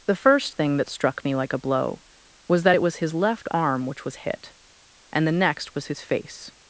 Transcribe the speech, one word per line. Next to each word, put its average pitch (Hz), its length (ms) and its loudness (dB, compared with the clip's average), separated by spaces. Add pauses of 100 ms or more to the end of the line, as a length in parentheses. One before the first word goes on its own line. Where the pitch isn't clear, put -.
The 202 80 2
first 269 420 2
thing 147 200 2
that 139 120 0
struck - 340 -2
me 139 120 -2
like 131 180 -2
a 139 60 -2
blow 131 420 -2 (460)
was 175 160 2
that 180 140 6
it 175 80 4
was 175 140 0
his 160 180 -2
left 208 360 -2
arm 135 360 0
which 135 180 -8
was - 220 -10
hit, - 280 -8 (580)
and 156 140 2
the 156 60 2
next 190 420 0
was 143 120 -6
his - 160 -8
face. - 500 -6 (180)